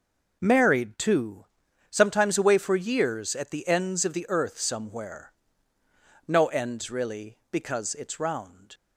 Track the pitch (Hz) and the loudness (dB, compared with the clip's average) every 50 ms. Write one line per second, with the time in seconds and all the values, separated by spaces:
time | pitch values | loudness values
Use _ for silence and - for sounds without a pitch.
0 | _ _ _ _ _ _ _ _ 180 202 247 262 254 214 147 123 120 107 110 - | _ _ _ _ _ _ _ _ 2 4 6 6 6 6 4 4 0 -4 -8 -4
1 | - 214 208 147 117 110 101 87 - _ _ _ _ _ _ _ _ _ - - | 0 2 2 2 2 -2 -10 -16 -20 _ _ _ _ _ _ _ _ _ 4 4
2 | 208 202 - 214 208 208 190 196 190 202 202 190 - - 190 190 180 220 254 262 | 4 4 6 2 2 2 2 2 4 4 4 4 2 0 -2 -2 -2 -2 0 0
3 | 175 123 113 110 104 - - 131 143 _ - 151 - 180 170 175 185 185 185 180 | 0 0 -2 -6 -6 -8 -8 -8 -8 _ -8 -8 0 0 0 0 0 -2 -4 -2
4 | - 180 151 180 175 - 196 170 139 117 - - - - 127 110 110 107 104 117 | -4 -2 -4 -6 -4 -2 0 0 0 -2 -4 -6 -6 -6 -6 -6 -10 -10 -10 -10
5 | 107 95 82 76 - - _ _ _ _ _ _ _ _ _ _ _ _ _ _ | -10 -10 -12 -14 -16 -20 _ _ _ _ _ _ _ _ _ _ _ _ _ _
6 | _ _ _ _ _ - 160 170 156 135 - 139 120 123 120 113 - - 120 127 | _ _ _ _ _ 2 4 4 4 4 2 -2 -2 -2 -6 -8 -10 -6 -4 -4
7 | 123 113 107 107 107 107 113 _ _ _ - 165 - - 139 117 107 - - - | -4 -4 -6 -10 -12 -14 -18 _ _ _ -6 -6 -4 -2 -6 -4 -4 -6 -8 -8
8 | 135 - - - 156 160 156 127 101 87 87 92 98 _ - _ _ _ _ | -10 -12 -8 -6 -4 -4 -4 -6 -10 -14 -20 -20 -20 _ -20 _ _ _ _